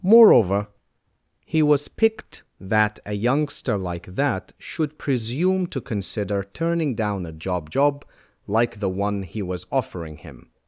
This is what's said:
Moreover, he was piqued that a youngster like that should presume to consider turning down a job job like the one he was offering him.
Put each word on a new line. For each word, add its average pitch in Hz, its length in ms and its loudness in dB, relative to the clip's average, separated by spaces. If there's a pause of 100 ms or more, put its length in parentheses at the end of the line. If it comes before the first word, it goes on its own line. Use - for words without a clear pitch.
Moreover, 139 640 6 (760)
he 160 160 -2
was 147 260 2
piqued - 560 -2 (160)
that 107 460 0
a 107 80 -6
youngster 123 640 -2
like 92 380 -6
that 123 420 -2
should - 400 -6
presume 143 720 -2
to 139 140 -6
consider 101 640 -2
turning 165 520 -2
down 104 300 -2
a 82 60 -8
job 82 380 -4
job 139 380 0 (420)
like 110 320 0
the 101 100 0
one 98 340 -2
he 98 200 -6
was 90 300 -4
offering 85 440 -4
him. 69 320 -16 (180)